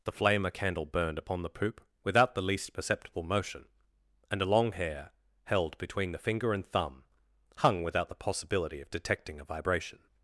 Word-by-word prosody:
The - - -3
flame 105 -2 +4
a 90 - 0
candle 90 -5 -2
burned 80 +1 -1
upon 90 +2 -4
the 85 - -5
poop 105 +3 -3 0.2
without 125 +1 +6
the 100 - 0
least 95 +1 -1
perceptible 85 - -2
motion, 95 +3 -2 0.6
and 100 -2 -1
a - - +4
long 110 +4 +5
hair, 80 -6 -5 0.3
held - - +1
between 95 -3 -3
the 80 - -6
finger 110 0 +1
and 95 -3 -2
thumb, 70 -6 -2 0.5
hung 85 - +5
without 85 - 0
the - - -11
possibility - - -2
of 70 - -15
detecting 75 - -3
a - - -12
vibration. - - -2
95 Hz, 180 wpm, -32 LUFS, 80-105 Hz, 0.6 s, without